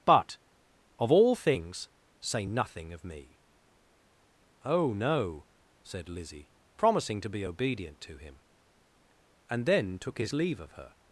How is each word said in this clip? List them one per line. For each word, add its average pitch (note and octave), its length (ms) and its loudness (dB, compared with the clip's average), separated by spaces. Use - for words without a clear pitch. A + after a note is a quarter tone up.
But, D3 320 6
of A#2 140 2
all A3+ 240 8
things, F2+ 540 -2
say A2 260 -4
nothing F#2+ 500 -4
of E2 100 -16
me." D2+ 360 -14
"Oh, D3 300 0
no," G#2 520 -2
said F2 260 -12
Lizzie, D#2+ 440 -12
promising E3+ 460 0
to A2 80 -6
be G2+ 140 -6
obedient F#2+ 600 -6
to D#2 160 -18
him. C#2+ 220 -18
And A#2+ 160 -2
then A#2+ 320 2
took - 200 -8
his G#2+ 140 -2
leave D3+ 280 -2
of D2+ 120 -14
her. - 220 -18